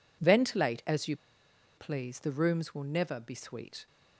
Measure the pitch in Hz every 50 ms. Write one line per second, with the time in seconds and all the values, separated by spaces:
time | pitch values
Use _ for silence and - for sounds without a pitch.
0 | _ _ _ _ 165 165 196 240 262 - - 208 156 123 117 - _ - 156 147
1 | - - 147 - _ _ _ _ _ _ _ _ _ _ _ _ - - 151 135
2 | 127 123 123 - - 156 135 139 165 170 170 165 160 - - 151 139 139 151 170
3 | 175 170 143 120 117 - 127 - - - 123 113 - - - - - _ _ _
4 | _ _ _